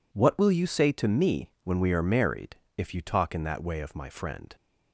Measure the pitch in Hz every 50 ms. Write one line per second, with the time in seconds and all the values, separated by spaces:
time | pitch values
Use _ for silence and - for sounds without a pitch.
0 | _ _ _ 101 113 156 - - 202 208 185 170 180 180 - - 151 147 143 -
1 | - 107 104 131 185 180 101 67 - _ _ _ _ 92 90 90 92 92 87 85
2 | 82 87 107 127 113 76 55 50 50 - - _ _ _ _ - 95 - - 90
3 | - - - 98 87 - - 85 78 78 76 - 80 87 82 78 73 - - 76
4 | 71 - - - - 80 - - 50 - - _ _ _ _ _ _ _